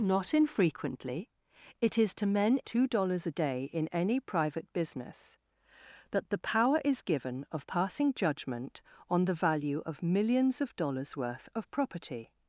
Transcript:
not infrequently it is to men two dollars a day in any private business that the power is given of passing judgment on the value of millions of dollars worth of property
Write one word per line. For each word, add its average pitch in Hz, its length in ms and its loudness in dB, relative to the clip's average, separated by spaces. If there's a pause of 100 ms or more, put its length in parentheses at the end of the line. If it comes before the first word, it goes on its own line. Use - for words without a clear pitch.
not 190 320 2
infrequently 185 960 2 (500)
it 226 160 0
is 220 200 4
to 214 100 -2
men 208 400 4
two 247 220 2
dollars 185 400 0
a 165 40 0
day 135 340 -2
in 160 240 -2
any 190 300 0
private 160 540 -2
business 127 640 -6 (720)
that - 220 -4
the 202 80 -2
power 247 440 2
is 277 200 0
given 135 480 -2
of - 180 -6
passing 262 480 0
judgment 135 680 -4 (300)
on 180 140 4
the 180 100 2
value 151 500 0
of 160 200 -8
millions 233 560 2
of - 160 -4
dollars 139 400 -4
worth 123 400 -4
of 220 160 -6
property 143 640 -6 (140)